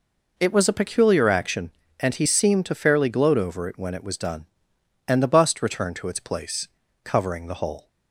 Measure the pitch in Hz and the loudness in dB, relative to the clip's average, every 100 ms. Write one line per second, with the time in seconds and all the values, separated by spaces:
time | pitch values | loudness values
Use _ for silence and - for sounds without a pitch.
0 | _ _ _ _ 180 208 190 208 196 - | _ _ _ _ 0 2 2 -2 -4 2
1 | 220 185 110 92 - - 85 _ _ _ | 4 6 4 2 0 -6 -8 _ _ _
2 | 131 - 151 - 208 196 180 156 156 147 | -4 -2 -2 2 2 2 -2 0 2 2
3 | 135 120 147 135 90 90 90 - 95 92 | 2 2 2 2 0 -4 -8 -6 -8 -6
4 | 98 92 90 80 80 _ _ _ _ _ | -8 -6 -6 -6 -14 _ _ _ _ _
5 | - 131 131 156 160 - 113 - 92 85 | -2 0 4 4 4 0 -6 -4 -6 -6
6 | 90 - - 87 78 - - _ _ _ | -8 -10 -8 -8 -8 -10 -10 _ _ _
7 | - 117 92 85 85 90 80 78 _ _ | -2 -2 -2 -8 -10 -6 -6 -6 _ _
8 | _ | _